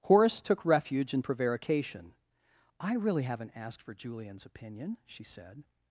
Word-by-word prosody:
Horace 215 Hz, +3 st, +8 dB
took 205 Hz, -3 st, 0 dB
refuge 140 Hz, -5 st, +3 dB
in 135 Hz, -, +2 dB
prevarication. 125 Hz, -, -2 dB, 0.6 s
"I 210 Hz, +7 st, -1 dB
really 210 Hz, -9 st, +1 dB
haven't 120 Hz, -3 st, -6 dB
asked 115 Hz, 0 st, -11 dB
for 115 Hz, -, -13 dB
Julian's 105 Hz, -2 st, -12 dB
opinion," 115 Hz, -, -11 dB
she 110 Hz, -, -16 dB
said. 110 Hz, +5 st, -14 dB
125 Hz, 140 wpm, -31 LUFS, 110-160 Hz, 0.6 s, Horace